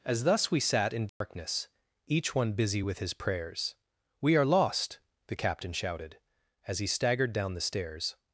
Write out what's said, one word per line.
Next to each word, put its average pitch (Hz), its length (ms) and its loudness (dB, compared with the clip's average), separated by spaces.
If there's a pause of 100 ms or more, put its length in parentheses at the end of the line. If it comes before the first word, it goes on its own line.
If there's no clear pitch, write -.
As 120 200 0
thus 185 260 2
we 160 100 2
sat 110 340 2
in 113 120 0
darkness - 600 -6 (400)
Each 156 260 0
one 117 200 2
busy 101 280 2
with 95 200 -2
his 92 140 -4
prayers, 87 640 -4 (460)
"We 160 140 4
are 143 100 6
lost!" 151 540 2 (280)
the - 80 -6
captain 90 380 -2
shouted, 82 440 -6 (480)
As 98 140 -4
he 101 60 0
staggered 123 480 0
down 98 200 0
the 87 60 -6
stairs. 82 560 -4 (180)